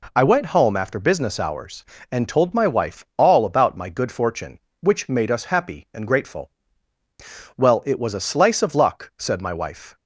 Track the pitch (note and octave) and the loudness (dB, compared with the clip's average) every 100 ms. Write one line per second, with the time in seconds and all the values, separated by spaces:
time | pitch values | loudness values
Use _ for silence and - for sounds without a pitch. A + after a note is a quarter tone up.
0 | - B2+ C3+ C4 G#3 F3+ A#2+ G2 F#2+ G#2 | -2 2 4 2 2 2 2 0 -6 -2
1 | A#2 F#3 A#2 - E2 D2 - - _ - | 0 0 -2 -4 -6 -8 -14 -20 _ -20
2 | - B2 A#2 D3+ F3+ A#3 G#3+ A2 D#2+ - | -8 -4 0 0 0 0 0 0 -4 -8
3 | _ - D#3 D#3+ G#2 C3 A#2+ - F2+ F2+ | _ 2 4 4 2 2 0 0 -10 -6
4 | B2+ - A#2 - C#2 A#1+ _ _ F3 G#3 | -6 -2 -4 -4 -16 -18 _ _ -2 0
5 | - B2 A2 A#2 - F3+ F3+ D2+ _ A#2 | -2 -2 -2 -4 -2 -4 -4 -14 _ -14
6 | G#2+ C3 - D#2+ C2+ _ _ _ _ _ | -2 -2 -2 -14 -14 _ _ _ _ _
7 | _ _ - - - - B2+ A2+ C#3 C3 | _ _ -20 -20 -20 2 4 4 0 -4
8 | A#2 G2+ - C#3+ G#3 A3 F#3+ C#3+ A#2+ - | -4 -4 -6 2 2 2 0 2 2 0
9 | - _ - G2 F#2 E2+ D#2 - - _ | -20 _ -4 -4 -4 -6 -8 -10 -20 _